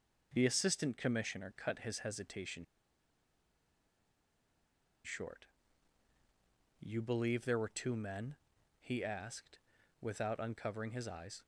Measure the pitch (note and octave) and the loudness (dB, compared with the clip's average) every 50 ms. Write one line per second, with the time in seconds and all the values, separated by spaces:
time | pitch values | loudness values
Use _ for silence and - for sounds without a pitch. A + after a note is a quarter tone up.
0 | _ _ _ _ _ _ - A#2+ B2+ B2 - - - F#3+ - - D#3 C#3+ A2+ - | _ _ _ _ _ _ 4 6 6 6 6 6 4 4 4 4 2 0 0 2
1 | - C3+ A#2+ A2+ G#2+ - - F#2+ G2 F#2+ - - - B2 A2 - - A2+ G#2+ - | 2 4 4 4 2 0 -4 -6 -8 -8 -10 -4 -2 -2 -2 -2 -4 -4 -4 -2
2 | - A2 G#2 G#2 G2 - - G#2 F#2 - - F2 E2+ _ _ _ _ _ _ _ | -2 -4 -4 -4 -6 -6 -6 -6 -6 -4 -6 -8 -10 _ _ _ _ _ _ _
3 | _ _ _ _ _ _ _ _ _ _ _ _ _ _ _ _ _ _ _ _ | _ _ _ _ _ _ _ _ _ _ _ _ _ _ _ _ _ _ _ _
4 | _ _ _ _ _ _ _ _ _ _ _ _ _ _ _ _ _ _ _ _ | _ _ _ _ _ _ _ _ _ _ _ _ _ _ _ _ _ _ _ _
5 | - - - - F#2+ - - - - _ _ _ _ _ _ _ _ _ _ _ | -8 -8 -4 -4 -4 -6 -6 -12 -18 _ _ _ _ _ _ _ _ _ _ _
6 | _ _ _ _ _ _ _ _ _ _ _ _ _ _ _ _ - G#2+ G#2+ A2+ | _ _ _ _ _ _ _ _ _ _ _ _ _ _ _ _ -8 -2 -2 -2
7 | A2+ A#2+ A#2+ A#2 A#2 A#2 A#2+ A#2 - B2 A#2+ A2+ A2 G#2+ - - - B2+ A#2+ A2+ | 2 2 2 4 4 4 4 2 4 2 2 2 2 0 -4 -2 -2 0 0 0
8 | G#2+ G2 G2 G2 A2+ C3+ D3 _ _ _ _ _ _ _ _ _ - - B2+ A#2+ | -2 -2 -4 -4 -4 -6 -8 _ _ _ _ _ _ _ _ _ -4 -2 0 0
9 | F#2 G#2+ G#2+ F#2 F#2 A#2 - - - - - - _ _ _ - - _ _ _ | 2 0 0 -2 -4 -6 -8 -10 -12 -16 -20 -20 _ _ _ -20 -20 _ _ _
10 | - A2+ G2+ - A2+ G#2+ A2+ - A2+ A2+ A2 - - A2+ G2+ A2 A2 A2+ A#2 B2 | -4 -4 0 2 2 2 2 0 0 -2 -2 -2 -2 -2 -2 -2 -4 -2 -2 -4
11 | A#2 A2 F2+ E2 E2+ G2+ - - - | -4 -4 -6 -6 -8 -10 -12 -12 -12